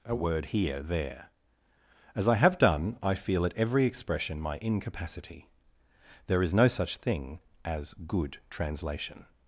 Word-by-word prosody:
a 120 +1 -2
word 80 -8 -1
here 85 -10 -1
there 80 -1 -5 0.9
as - - +1
I 120 - +7
have 180 - +6
done, 95 +5 +4
I 95 0 +1
feel 95 -2 0
at 90 - -1
every 125 +4 +3
expression 80 -9 -2
my 75 -1 -4
incapacity. 95 -7 -5 0.8
There 90 0 +3
is 90 - +1
no 115 +5 +8
such 125 - +1
thing 65 -2 -4 0.3
as 75 -3 -5
good 85 -9 -2
translation. 75 0 -5
90 Hz, 145 wpm, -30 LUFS, 75-110 Hz, 0.9 s, no